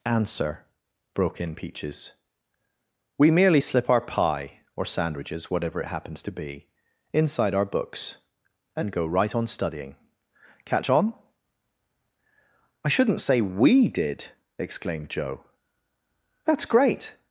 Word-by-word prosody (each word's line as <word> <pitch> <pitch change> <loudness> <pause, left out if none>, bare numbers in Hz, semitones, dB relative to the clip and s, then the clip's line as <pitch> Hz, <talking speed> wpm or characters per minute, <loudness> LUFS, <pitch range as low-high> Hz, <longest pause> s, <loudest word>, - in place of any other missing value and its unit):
"Answer," 110 -10 -1 0.5
broke - - -2
in 85 -2 -6
Peaches. 75 -1 -4 1.0
"We 150 +3 +7
merely 170 -2 +6
slip 125 -3 +2
our 120 -1 +5
pie 70 -11 -3 0.2
or - - -3
sandwiches 80 0 -2
whatever 85 -2 -3
it - - -7
happens - - -6
to - - -7
be, 70 -1 -11 0.4
inside 150 -10 +2
our 100 +1 +2
'books,' 100 - -2 0.6
and 105 - -4
go 85 -3 -2
right 95 +7 0
on 115 0 -1
studying. 70 -9 -3 0.7
Catch - - -1
on?" 220 +2 +3 1.7
"I - - +2
shouldn't 255 -6 +4
say 130 -4 +4
we 115 - +5
did!" 70 -1 -4 0.3
exclaimed 80 -3 -4
Joe. 65 0 -6 1.0
"That's 310 -2 +2
great!" 240 +4 +2
100 Hz, 120 wpm, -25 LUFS, -, 1.7 s, We